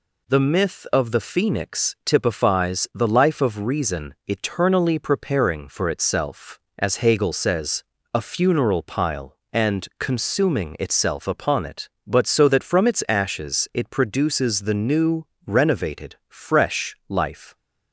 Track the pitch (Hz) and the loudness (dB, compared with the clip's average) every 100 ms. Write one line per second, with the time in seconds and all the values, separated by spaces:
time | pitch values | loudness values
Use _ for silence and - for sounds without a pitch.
0 | _ _ _ 139 139 170 196 - - 135 | _ _ _ 2 4 2 0 -4 0 0
1 | 117 113 - 175 214 107 - - - - | 2 -2 0 -2 0 -2 -4 -6 -6 -6
2 | - 143 120 - 113 92 90 92 - 98 | 0 2 2 2 2 4 0 -2 -6 -2
3 | 113 117 147 - 131 104 104 151 123 85 | 2 4 4 2 -2 0 -4 -2 -2 -4
4 | 73 - - 101 - - 180 185 170 156 | -6 -12 -6 -6 -6 0 2 2 2 0
5 | - 143 - 139 107 78 71 - 87 78 | 0 -2 0 2 2 0 -10 -4 -4 -2
6 | - 92 73 - - - _ - 101 - | -2 -2 -4 -8 -20 -20 _ -6 -4 2
7 | 117 107 95 - 107 85 76 - _ _ | 2 2 0 -2 -2 -2 -4 -8 _ _
8 | _ 117 - - 180 160 117 90 - - | _ -6 -4 0 2 4 2 0 -2 -2
9 | 85 71 69 _ _ 117 110 101 - _ | -2 -2 -10 _ _ 0 0 0 -6 _
10 | - 123 - - 196 127 80 76 92 - | -4 -4 -4 0 0 0 -2 -6 -4 0
11 | 95 73 - 90 - 139 76 - - _ | -2 -2 -4 -4 -2 -2 -2 -12 -18 _
12 | - 123 120 - 147 131 - 180 226 - | 0 0 2 4 4 4 2 2 2 0
13 | - 104 95 - 73 - - 120 113 - | -2 0 -2 -6 -6 -4 -4 -6 -4 -2
14 | 120 127 151 - 127 98 101 104 113 156 | -2 0 -2 0 -2 -2 -2 0 0 2
15 | 160 165 - _ - 107 156 110 82 71 | 2 -2 -6 _ 0 2 2 0 -4 -6
16 | 71 - _ - - 156 104 - - - | -14 -16 _ -20 0 2 2 -2 -8 -12
17 | _ 95 78 71 - _ _ _ _ | _ -2 -2 -6 -20 _ _ _ _